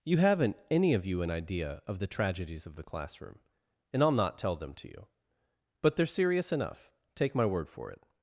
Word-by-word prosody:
You 175 +2 +3
haven't 175 - +5
any 165 0 +5
of 95 -7 0
you 90 -2 -2
an 85 - -2
idea 80 -3 -5
of 105 -3 -6
the 100 +1 -4
tragedies 90 -6 -3
of 80 -3 -15
the 80 - -12
classroom, - - -10 0.5
and 130 - +1
I'll 155 +1 +7
not 105 - +1
tell 95 -3 -1
them 80 -3 -11
to - - -12
you. - - -19 0.7
But 155 0 +4
they're 170 - +4
serious 180 +1 +1
enough, 150 - -4 0.2
take 135 -1 0
my 120 -3 +4
word 90 -7 -1
for - - -12
it." - - -18
100 Hz, 210 wpm, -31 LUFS, -, 0.7 s, I'll